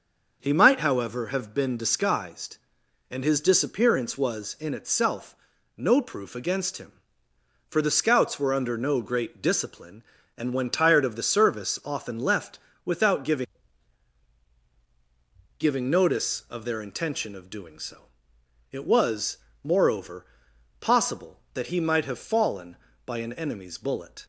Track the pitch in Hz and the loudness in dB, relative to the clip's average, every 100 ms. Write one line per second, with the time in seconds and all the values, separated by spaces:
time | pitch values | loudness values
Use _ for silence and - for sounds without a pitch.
0 | _ _ _ _ 139 147 240 269 156 127 | _ _ _ _ 0 6 6 6 2 2
1 | 117 120 107 131 110 117 135 120 117 - | 0 -4 -2 -4 -2 -2 0 0 -2 0
2 | 202 135 90 - - - _ _ _ _ | 0 0 -4 -12 -14 -16 _ _ _ _
3 | _ 131 135 147 170 185 143 - 240 170 | _ -4 0 2 4 2 0 2 2 2
4 | 117 - 131 110 107 - 156 120 - - | -2 -2 -2 -2 -10 -8 -8 -8 -4 0
5 | 226 104 - _ _ _ _ - 139 269 | 0 -2 -10 _ _ _ _ -4 2 2
6 | - 107 98 127 147 190 185 - 90 _ | 2 -10 -8 -6 -2 -2 -4 -8 -16 _
7 | _ _ _ _ _ _ _ 156 151 - | _ _ _ _ _ _ _ 0 2 2
8 | 220 240 165 - 139 135 123 117 135 139 | 4 4 4 0 0 0 0 -2 0 -2
9 | 110 123 113 98 143 196 - - 87 104 | 0 -2 -2 -2 0 0 -4 -12 -20 -20
10 | _ _ _ - 123 127 127 - 160 156 | _ _ _ -8 -4 -2 -2 4 6 6
11 | 131 107 - 202 214 110 98 - 143 143 | 4 -2 0 4 4 2 -6 -6 -6 -6
12 | - 113 139 202 - - _ _ - 175 | -6 -4 0 0 -2 -20 _ _ -6 2
13 | 214 170 139 143 127 _ _ _ _ _ | 2 2 0 -2 -2 _ _ _ _ _
14 | _ _ _ _ _ _ _ _ _ _ | _ _ _ _ _ _ _ _ _ _
15 | _ _ _ - _ _ 156 131 127 175 | _ _ _ -20 _ _ 0 0 0 4
16 | 180 120 - - _ 120 110 110 104 - | 4 2 -2 -6 _ -10 -6 -6 -8 -6
17 | 165 139 107 98 90 104 85 78 - - | -6 -4 -8 -10 -12 -12 -12 -14 -14 -16
18 | _ _ _ _ _ _ _ 135 143 233 | _ _ _ _ _ _ _ -10 2 4
19 | 139 107 - - _ _ 143 190 160 104 | 4 0 -6 -8 _ _ 0 4 4 2
20 | - 90 - _ _ _ _ _ - 240 | -6 -14 -16 _ _ _ _ _ 2 4
21 | - 95 82 90 _ - 123 175 160 160 | 2 -6 -12 -20 _ -8 -4 -2 2 0
22 | 143 123 - 220 185 98 87 87 _ _ | 0 -8 -2 0 0 -2 -10 -18 _ _
23 | - 117 117 117 160 107 92 - 104 110 | -6 -6 -4 -6 -6 -6 -10 -8 -4 -4
24 | 85 - | -8 -16